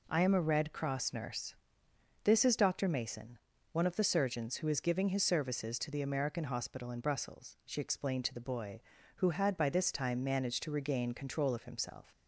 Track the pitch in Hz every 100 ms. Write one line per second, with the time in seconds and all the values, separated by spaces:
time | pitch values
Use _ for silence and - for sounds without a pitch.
0 | - 160 185 196 156 151 151 - 151 131
1 | - 120 107 - - - _ _ _ _
2 | _ _ - 226 247 220 196 - 190 147
3 | 113 - 113 120 _ _ _ 165 175 190
4 | 208 170 131 120 113 - 156 147 - 170
5 | 196 196 - 170 131 117 113 123 - 147
6 | 139 139 147 165 139 123 - 127 123 120
7 | 147 139 - - - - - - - -
8 | 135 131 123 120 123 123 104 98 - -
9 | - - 185 160 202 185 143 175 - -
10 | 127 123 135 135 127 - - 147 139 131
11 | 120 120 135 - 143 120 - - - 98
12 | - _